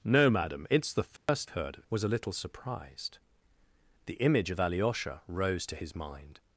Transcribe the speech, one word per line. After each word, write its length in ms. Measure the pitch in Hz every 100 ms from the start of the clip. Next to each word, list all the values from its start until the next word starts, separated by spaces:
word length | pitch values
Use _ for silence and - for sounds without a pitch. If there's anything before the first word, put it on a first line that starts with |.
"No, 280 | - 135 139
madam, 360 | 104 82 71 80
it's 240 | 156 -
the 100 | -
first 460 | - - - 143 -
heard 260 | - 69
of 120 | - _
was 140 | 110
a 60 | 104
little 240 | 113 -
surprised. 880 | - - - 127 123 73 69 - - _ _ _ _ _ _ _ _ -
The 80 |
image 360 | - 135 143 92
of 80 | 90
Alyosha 640 | 87 87 110 - - 71 -
rose 360 | 90 95 90 -
to 100 | -
his 180 | 82
mind. 460 | 82 76 71 73 - _